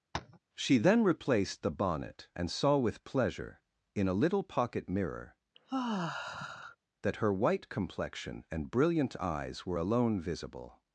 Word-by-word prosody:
She 275 - +5
then 220 +5 +7
replaced 155 - +2
the - - +1
bonnet, - - -3
and 85 -1 -4
saw 145 +7 +4
with 115 -8 0
pleasure, - - -2 0.3
in 100 -2 +1
a 90 +1 +1
little 185 - +3
pocket 120 - -2
mirror, 85 -11 -4 1.7
that - - -1
her 105 -3 +2
white 185 - +2
complexion - - -6
and 80 -3 -6
brilliant 145 +1 +3
eyes 75 -8 -5
were 90 -2 -1
alone 110 +3 +2
visible. 60 -5 -8
105 Hz, 130 wpm, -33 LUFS, 85-145 Hz, 1.7 s, then